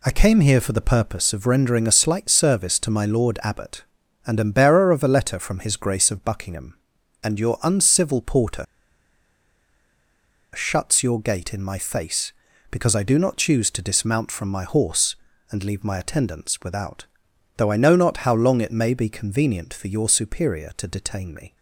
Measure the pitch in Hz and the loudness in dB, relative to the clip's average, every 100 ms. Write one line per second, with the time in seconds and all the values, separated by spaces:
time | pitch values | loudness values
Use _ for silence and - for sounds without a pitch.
0 | 135 - 208 220 143 131 - 110 - 120 | 0 2 4 6 6 4 2 -2 2 0
1 | 107 95 - 104 113 127 127 117 113 - | 0 -4 -4 -2 0 2 2 0 2 2
2 | - 185 - - 156 113 90 - - 107 | 2 -2 0 2 4 2 0 -4 -2 0
3 | 104 113 120 - 107 104 - - _ _ | 0 2 0 -2 -6 -6 -10 -16 _ _
4 | _ _ - 110 107 104 139 170 190 156 | _ _ -4 0 2 6 6 6 4 4
5 | 127 135 - 92 - 98 110 - 101 95 | 4 2 2 -8 -8 -8 -6 -4 -4 0
6 | - 101 - 107 - 82 64 - _ _ | 0 0 -4 -6 -8 -12 -14 -20 _ _
7 | _ _ 113 104 113 - 160 196 - - | _ _ -4 0 0 0 0 2 4 2
8 | 160 127 - 135 107 - - _ _ _ | 2 -2 0 0 0 -6 -14 _ _ _
9 | _ _ _ _ _ _ _ _ _ _ | _ _ _ _ _ _ _ _ _ _
10 | _ _ _ _ _ - - 156 - - | _ _ _ _ _ -8 -2 -2 0 0
11 | 127 117 113 95 - 104 98 98 - 107 | 2 -2 -2 -4 -4 -8 -6 -6 -6 -6
12 | 80 - - _ _ _ _ - 120 104 | -4 -6 -8 _ _ _ _ -2 0 0
13 | 95 143 190 - - 139 104 - 90 - | 2 2 2 -2 0 2 0 -4 -2 -2
14 | 110 113 - - 101 98 90 151 92 - | 0 -2 -4 -6 -6 -6 0 0 2 0
15 | - - _ _ _ 104 101 101 107 95 | -2 -4 _ _ _ -6 -4 -6 -4 -6
16 | - 151 113 80 - - 95 98 95 - | -4 -2 -2 -4 -8 -8 -6 -6 -8 -12
17 | - _ _ _ _ - 104 104 143 180 | -20 _ _ _ _ -2 0 4 6 6
18 | 175 - 127 113 123 127 110 113 113 123 | 4 2 0 4 4 2 0 -2 0 0
19 | 110 - 104 107 147 92 82 - 98 107 | -4 -4 -4 0 0 -2 -6 -10 -6 -4
20 | 110 - 107 - 160 80 76 - 92 95 | 0 0 -2 -2 -2 -2 -10 -12 -10 -8
21 | - 101 92 73 - _ | -8 -8 -10 -12 -18 _